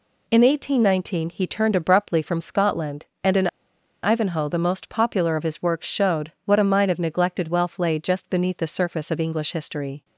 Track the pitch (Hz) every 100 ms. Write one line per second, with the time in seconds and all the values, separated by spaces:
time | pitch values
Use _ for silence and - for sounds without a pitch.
0 | _ _ _ 233 247 294 - 269 214 185
1 | - 175 160 - 185 - 220 196 160 190
2 | - 165 - 165 - - 202 175 151 143
3 | - _ 190 190 185 _ _ _ _ _
4 | - 226 208 170 147 170 175 190 - -
5 | 233 196 170 160 160 - 175 165 - -
6 | 196 160 151 _ - 202 196 196 196 175
7 | 165 180 180 - 160 175 175 - 170 156
8 | - 185 - 180 180 180 160 - 175 160
9 | - 160 165 160 151 160 - 151 139 143
10 | _